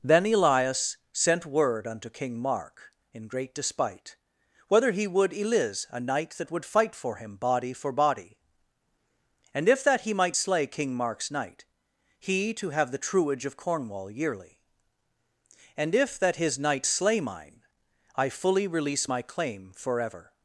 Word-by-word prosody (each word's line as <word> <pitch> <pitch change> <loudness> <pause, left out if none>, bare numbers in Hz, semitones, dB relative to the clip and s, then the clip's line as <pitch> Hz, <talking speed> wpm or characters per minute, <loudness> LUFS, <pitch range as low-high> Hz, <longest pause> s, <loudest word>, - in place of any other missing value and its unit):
Then 165 +5 +7
Elias 130 -12 +4 0.2
sent 170 0 +3
word 140 -7 +1
unto 115 0 -9
King 120 -1 -7
Mark, 135 +3 -5 0.2
in 110 -1 -14
great 130 +2 -6
despite, 145 -2 -3 0.5
whether 225 +4 +6
he 210 +1 -1
would 195 0 +2
eliz 205 - 0
a 120 - -7
knight 135 +6 -2
that 170 - -8
would 170 0 -5
fight 220 +1 +3
for - - -6
him 110 -3 -14
body 125 +4 0
for 140 +2 -5
body. 145 +2 +1 1.2
And - - +2
if 270 0 +6
that 270 -4 +5
he 220 - -2
might 185 -3 +2
slay 180 -7 +2
King 135 -3 -4
Mark's 120 -3 -3
knight, - - -7 0.6
he 195 +4 0
to 195 -6 -5
have 150 -3 +1
the 140 - -5
truage 145 -9 0
of 140 - -6
Cornwall 110 - -5
yearly. 125 - -5 1.2
And 150 +1 -1
if 275 -2 +3
that 185 -2 +2
his 155 -5 0
knight 145 -2 0
slay 215 +4 +4
mine, 75 - -9 0.5
I 130 +1 +1
fully 190 +5 +1
release 145 -6 -1
my 125 -1 -1
claim 95 -5 -6
forever. 120 +1 -5
145 Hz, 160 wpm, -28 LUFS, 125-185 Hz, 1.2 s, Then